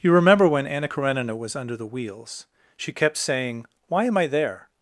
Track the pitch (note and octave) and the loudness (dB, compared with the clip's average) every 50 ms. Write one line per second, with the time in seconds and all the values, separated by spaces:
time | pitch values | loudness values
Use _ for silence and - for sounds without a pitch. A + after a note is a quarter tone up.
0 | - F3 E3+ F3 E3+ F#3 G3+ G3+ G3 E3 D3 C#3 C3+ C#3+ C#3+ C#3+ D3 C#3 - D3+ | 4 6 4 6 8 6 6 6 6 4 4 0 -2 -4 -4 -4 -6 -4 -4 -2
1 | C#3 C3+ C3 C3 B2 A#2 A2 A2+ A#2 G#2+ - D3 B2+ A#2+ A#2+ A2+ A2+ G#2+ A#2+ B2+ | -2 0 0 -2 -2 -4 -6 -6 -8 -10 -10 -10 -8 -8 -8 -8 -10 -10 -8 -8
2 | A#2+ G#2 G2 A2 A2+ - - - - _ _ _ _ _ _ - - - - - | -8 -8 -10 -14 -16 -18 -18 -18 -20 _ _ _ _ _ _ -12 -12 -12 -2 0
3 | D#3+ D3+ D3+ - - - C#3 C3 B2+ B2 A#2 A#2 A2+ _ _ _ _ _ E3 F#3+ | 0 0 0 -2 -4 -2 -2 -2 -4 -6 -8 -10 -14 _ _ _ _ _ -2 -2
4 | A3+ B3 G#3+ F#3+ E3+ C#3+ C3+ D3+ D3+ A2+ F#2+ F#2 - _ _ _ | 0 0 0 0 0 2 0 0 0 -2 -4 -10 -18 _ _ _